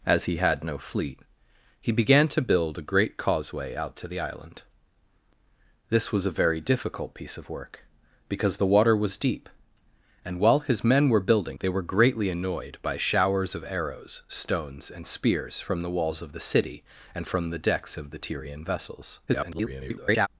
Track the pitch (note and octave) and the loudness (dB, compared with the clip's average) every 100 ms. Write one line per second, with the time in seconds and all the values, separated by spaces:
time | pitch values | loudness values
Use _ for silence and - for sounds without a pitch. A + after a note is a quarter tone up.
0 | - E2+ - E2 F2 D2+ D#2+ C#2+ - A2 | 4 2 2 2 2 2 -2 -6 -4 -4
1 | D2+ C2+ _ _ _ _ _ _ - A2+ | -4 -6 _ _ _ _ _ _ -2 0
2 | A2 C#3 D3+ D3+ A#2 F2+ E2 D#2 D2+ G2 | 4 6 6 0 2 2 2 -4 0 2
3 | A2 - - E2 D#2 F2 C#2 C2+ D#2 - | 2 0 0 0 -2 -6 -6 -6 -6 -8
4 | F2 F2+ E2 - D#2+ - _ _ _ _ | -8 -6 -6 -8 -14 -18 _ _ _ _
5 | _ _ _ _ _ _ _ _ _ A2+ | _ _ _ _ _ _ _ _ _ 0
6 | - G2+ F#2 E2+ E2+ D#2+ D#2 B2+ - - | 2 0 0 2 2 2 0 0 0 -6
7 | D2+ - D2 - - D2+ - - _ _ | -10 -8 -8 -8 -8 -10 -10 -18 _ _
8 | _ _ _ G2 G2+ - F#2+ G2+ A2+ A2 | _ _ _ 0 0 2 4 6 6 4
9 | G#2 - C3+ - - - _ _ _ _ | 0 0 -2 -2 -10 -20 _ _ _ _
10 | _ _ F#2 F2+ G#2 C#3+ - A#2 A2+ C3+ | _ _ -8 2 4 4 2 2 4 4
11 | D3 A2 F#2 A2+ D#2+ C#2 F#2+ F#2 E2+ F#2+ | 6 4 4 2 2 -2 -2 -2 0 4
12 | B2 A#2 G2 F2 F#2 D#2+ C2 - D2+ C#2 | 4 4 -2 0 -2 -4 -6 -6 -4 -2
13 | - G2+ F#2+ G2 F#2 E2+ D#2+ F#2 D#2 C2 | 0 2 4 2 0 -4 -6 -4 -4 -6
14 | - - _ - - F2+ D2 C#2 - F2 | -12 -14 _ -6 -2 -2 -2 -10 -10 -6
15 | D#2+ - B2 E2+ B1+ - - F2 F2 F2+ | -4 0 2 2 -2 -10 -4 -2 0 0
16 | D#2+ D#2 D2+ D#2+ - C3+ D#2 - _ - | 0 -2 -10 -4 2 2 2 -10 _ -20
17 | - F2+ E2+ F#2 E2+ E2 G#2 F2 - - | -12 -8 -2 -2 -2 -2 0 0 -2 -8
18 | D2 D2+ - D2 C#2+ C#2+ F2+ F2+ - - | -8 -10 -8 -6 -8 -10 -4 -4 -6 -10
19 | - - - A#2 F2 D#2+ A2+ C2+ - - | -12 -12 -2 -2 -2 -4 -6 -6 -8 -4
20 | - A2 G2+ | 0 2 2